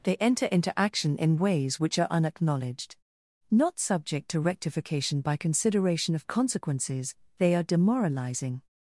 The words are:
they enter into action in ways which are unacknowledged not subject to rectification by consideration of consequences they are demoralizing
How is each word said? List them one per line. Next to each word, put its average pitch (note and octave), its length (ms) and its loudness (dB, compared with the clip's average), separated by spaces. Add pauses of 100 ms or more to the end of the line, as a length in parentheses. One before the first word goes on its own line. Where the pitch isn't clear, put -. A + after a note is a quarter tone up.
they F#3+ 120 0
enter A#3+ 320 2
into F3+ 320 2
action F3 380 0
in D#3+ 200 4
ways D#3 420 0
which D#3 200 0
are E3+ 100 2
unacknowledged D#3 880 -2 (560)
not D4 260 4
subject D#3 520 -2
to E3 100 -2
rectification D3+ 840 -2
by D3 160 -2
consideration F3 800 0
of D3+ 120 -8
consequences C#3 880 -4 (220)
they F3 160 4
are F3 100 0
demoralizing C#3+ 960 0 (240)